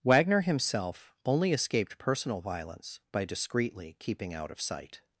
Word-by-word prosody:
Wagner 155 Hz, +11 st, +8 dB
himself 125 Hz, -, 0 dB
only 155 Hz, +7 st, +4 dB
escaped 120 Hz, -7 st, +1 dB
personal 130 Hz, -6 st, -1 dB
violence 85 Hz, -2 st, -8 dB
by -, -, 0 dB
discreetly 95 Hz, -10 st, -2 dB
keeping 95 Hz, -6 st, -5 dB
out 80 Hz, -1 st, -7 dB
of -, -, -14 dB
sight. -, -, -5 dB
120 Hz, 140 wpm, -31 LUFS, 90-135 Hz, -, Wagner